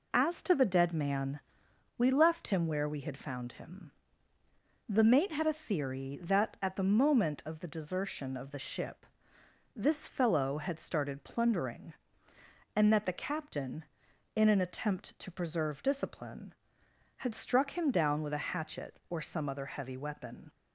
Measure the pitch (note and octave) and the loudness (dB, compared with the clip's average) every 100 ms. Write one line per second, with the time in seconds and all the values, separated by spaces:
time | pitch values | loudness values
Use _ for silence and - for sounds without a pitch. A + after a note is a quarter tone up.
0 | _ A#3+ D4 F4 - C#4+ A3+ F3 F3 D#3+ | _ 2 2 0 2 4 6 4 4 2
1 | C#3+ C#3 C3+ C#3+ _ _ _ _ _ - | 0 0 -2 -4 _ _ _ _ _ 0
2 | B3 C4+ E4 E4 - F3+ E3 D3+ D3 D3 | 2 6 4 2 -2 0 0 0 -2 -2
3 | C#3 B2+ - B2+ A#2+ - - F#2 D3 _ | -6 -6 -6 -6 -6 -10 -14 -14 -16 _
4 | _ _ _ _ _ _ _ _ - G3+ | _ _ _ _ _ _ _ _ 0 4
5 | A3 B3+ G4 C#4+ D#4 D4+ - F3+ C#3 C3 | 6 6 4 0 0 0 -2 0 0 -4
6 | C3+ C#3 E3+ G3 A3 - F#3+ - F#3+ G#3 | -6 -8 0 2 2 -2 -4 0 2 4
7 | C#4+ C4+ E3 D3 - D#3 E3+ E3 D3+ F#3 | 4 4 2 -2 -8 -8 -8 -8 -4 -4
8 | G3 - C3 C3 C#3 C3+ - - C#3 - | -4 -6 -6 -6 -6 -8 -6 -4 -4 -6
9 | - _ _ - - _ _ - A3 D#4 | -20 _ _ -20 -20 _ _ 0 0 0
10 | - - B3 D#3+ C3+ D3 - D#3+ - D#3+ | -4 0 2 4 2 -2 -4 -6 -2 -2
11 | C#3+ C#3 - - A#3 G3 B2+ B2 E3 - | -2 -6 -8 0 0 2 -2 -6 -16 -18
12 | _ _ _ - - _ _ - G#3 G#3+ | _ _ _ -20 -20 _ _ 4 6 4
13 | G#3 F3+ - D4+ - D3 C3+ D3 - _ | 2 -6 -6 -6 -4 -6 -4 -8 -10 _
14 | _ _ _ - G#3+ G3+ F3+ - G#3+ F#3 | _ _ _ 2 4 4 0 -2 -2 -2
15 | - - - - E3 D#3+ D#3 C#3+ C4+ C#4+ | -6 -12 -12 -6 -2 0 -2 0 -2 0
16 | - - A#2 A#2+ - _ _ _ _ _ | -4 -6 -12 -10 -14 _ _ _ _ _
17 | _ _ B3 G#3+ - B3 C#4 - D#4+ F#3+ | _ _ -4 -4 2 4 4 0 2 2
18 | D#3 D3+ D3+ D3 - F3 - - - _ | 2 0 -2 -4 -4 -6 -6 -8 -10 _
19 | _ E3 - E3 D3 C#3 C3+ - B2+ C3 | _ -6 -4 -2 -2 -4 -6 -6 -6 -6
20 | D3 C#3+ A#2 - - _ _ | -6 -6 -10 -12 -16 _ _